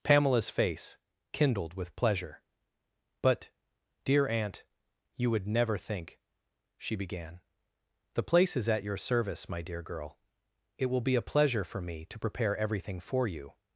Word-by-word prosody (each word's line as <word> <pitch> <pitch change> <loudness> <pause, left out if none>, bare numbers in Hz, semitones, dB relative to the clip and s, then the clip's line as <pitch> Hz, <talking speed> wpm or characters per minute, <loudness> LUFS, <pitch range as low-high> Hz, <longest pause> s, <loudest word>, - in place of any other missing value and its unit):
Pamela's 140 -6 +6
face - - 0 0.3
kindled 100 - +1
with 90 -2 -7
pleasure." 95 -9 0 0.8
But, - - +3 0.5
dear 140 0 +5
aunt, 110 -5 -2 0.5
you 120 0 +1
would 110 -4 0
never 110 0 +2
think" 90 -3 -7 0.6
she 110 - -3
began." 90 -4 -7 0.8
The - - +1
place 175 -2 +5
is 115 -3 +1
at 110 -3 +2
your 100 -1 -3
service, 115 -6 0
my 85 - -4
dear 85 0 -7
girl. 75 -1 -8 0.6
It 130 - +2
will 125 0 +1
be 130 +2 +1
a 125 - +4
pleasure 140 -8 +3
for 95 +3 -7
me 85 -2 -7
to 115 - -11
prepare 110 -1 0
everything 105 -3 -2
for 130 +7 0
you. 70 -7 -8
110 Hz, 155 wpm, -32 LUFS, 90-125 Hz, 0.8 s, Pamela's